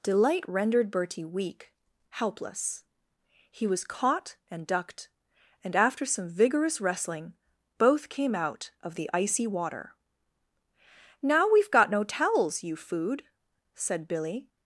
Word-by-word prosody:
Delight 225 - +3
rendered 215 +3 +2
Bertie 180 -2 -3
weak 180 +1 -7 0.4
helpless; - - -4 0.7
he 225 - -5
was 185 -3 0
caught 285 +9 -1
and 165 -2 -11
ducked; 180 -1 -4 0.5
and 190 -2 -6
after 245 +8 +4
some 210 -10 -1
vigorous 260 - +2
wrestling 180 -2 -3 0.4
both 265 +6 +4
came 275 -5 -2
out 155 -4 -4
of 170 -1 -10
the 165 -3 -6
icy 205 +6 +2
water. 175 -6 -6 1.3
"Now 315 +7 +5
we've 420 -1 +6
got - - +8
no 205 0 +1
towels, 400 - +1
you 165 -2 -6
food," 175 - -5 0.5
said 170 -5 -3
Billy. 170 - -5
205 Hz, 125 wpm, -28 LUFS, 175-270 Hz, 1.3 s, got